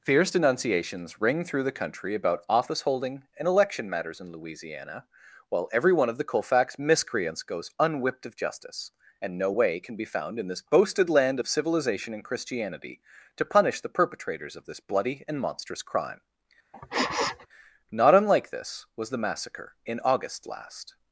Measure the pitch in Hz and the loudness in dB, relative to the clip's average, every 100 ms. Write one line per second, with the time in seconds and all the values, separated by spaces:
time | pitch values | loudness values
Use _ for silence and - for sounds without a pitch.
0 | - 139 185 185 147 127 123 90 - 92 | 4 4 4 4 4 2 0 0 0 -8
1 | 85 - 107 165 175 139 131 - 85 - | -12 0 0 0 -2 -2 -2 -4 -8 -6
2 | 95 104 92 87 - 113 - 156 - 131 | -6 0 0 0 2 2 2 -4 -2 -2
3 | 127 135 _ - 160 185 202 - 107 85 | -4 -8 _ -4 2 4 4 0 -4 -4
4 | 82 80 90 82 80 78 80 73 71 92 | -6 -10 -12 -12 -12 -12 -12 -12 -12 -14
5 | _ _ - - _ 90 90 113 170 175 | _ _ -20 -20 _ -4 0 2 4 6
6 | 117 120 - 110 101 127 127 - 147 160 | 4 0 -2 -2 4 4 4 0 2 2
7 | - 113 82 80 - 90 - - 160 147 | 2 -2 -2 -4 -8 -8 -8 0 0 2
8 | 127 - 120 - 82 - - - - _ | -2 -2 -16 -6 -6 -6 -14 -14 -14 _
9 | _ _ 98 90 95 101 107 85 - 107 | _ _ -8 -2 0 2 2 0 -8 -10
10 | 107 92 78 113 92 90 _ 156 202 - | -6 -6 -6 -6 -6 -8 _ 4 6 2
11 | 175 151 131 131 - - 147 165 131 98 | 4 4 4 0 -2 -2 0 0 0 -2
12 | - 107 - 120 - 123 101 80 62 62 | -6 -10 -6 -8 -6 -6 -6 -8 -14 -18
13 | _ - - - - 208 165 - - - | _ -20 -20 -6 4 6 6 0 -4 0
14 | 175 - - 80 73 82 - 78 - 98 | 0 0 -8 -8 -10 -12 -12 -14 -2 0
15 | 113 139 - 147 87 73 - - - 98 | 0 -4 -6 -4 -4 -4 -10 -12 -2 -2
16 | 69 - _ _ _ _ _ - - - | -2 -12 _ _ _ _ _ -20 -6 -2
17 | 254 - - - - - - _ _ 110 | -2 -2 -4 -6 -18 -20 -20 _ _ 4
18 | 127 190 208 160 - 113 - - - - | 8 8 6 2 2 -12 -10 -14 -16 -10
19 | 110 123 107 80 - - - _ - 117 | -6 -4 -4 -4 -8 -12 -16 _ -8 -2
20 | 131 127 - - 113 110 113 - - _ | 0 0 -2 -12 -12 -14 -14 -18 -18 _
21 | _ | _